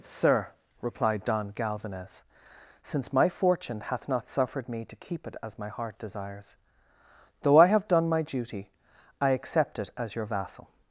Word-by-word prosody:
Sir, - - +3 0.3
replied 110 -4 -1
Don 110 -4 -1
Galvanes, 105 -4 -6 0.6
since 140 -1 +1
my 130 - +6
fortune 180 - 0
hath 125 +5 -6
not 125 -3 -1
suffered 130 -1 -1
me 115 -2 -6
to - - -12
keep 170 -3 -9
it - - -10
as 110 -1 -9
my 105 0 -6
heart 115 0 -8
desires, 100 -1 -9 0.9
though 145 +1 +7
I 170 +2 +12
have 210 +1 +3
done 165 -2 +4
my 160 -1 +2
duty, 120 -9 -6 0.5
I 135 -1 +4
accept 145 +3 +3
it 105 -3 -5
as 115 -4 -5
your 115 -2 -3
vassal. 100 -3 -5
120 Hz, 165 wpm, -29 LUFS, 105-140 Hz, 0.9 s, I